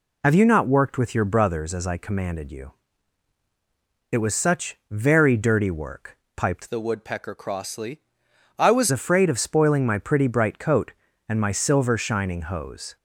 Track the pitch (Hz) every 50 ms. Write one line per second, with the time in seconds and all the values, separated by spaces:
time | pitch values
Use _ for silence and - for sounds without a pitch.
0 | _ _ _ _ - 143 151 185 220 226 226 185 107 123 135 139 139 - - -
1 | 120 - - 117 107 101 101 113 107 95 85 78 78 82 92 90 87 92 87 87
2 | - - 104 98 92 87 85 80 76 69 73 65 67 - _ _ _ _ _ _
3 | _ _ _ _ _ _ _ _ _ _ _ _ _ _ _ _ _ _ _ _
4 | _ _ - 120 110 107 - - - 175 180 - - - - _ _ _ 104 107
5 | 110 143 156 160 156 139 123 110 101 117 110 107 104 95 85 78 76 65 67 -
6 | _ - - _ _ _ _ - - 98 87 _ - - 120 117 107 113 113 104
7 | _ - 120 104 - - 101 - - 110 101 95 92 - - - 110 113 151 _
8 | _ _ _ _ _ _ _ _ _ _ _ - 143 190 233 254 247 185 139 120
9 | - - 175 185 190 170 131 110 - - - 156 156 151 147 139 131 120 104 101
10 | _ - 156 143 139 127 113 123 110 104 - _ - 160 151 110 90 - - _
11 | _ _ _ _ _ - 110 110 107 101 98 - - - 143 139 127 120 117 104
12 | - - 113 101 98 92 87 85 80 82 98 80 69 67 60 - - - - _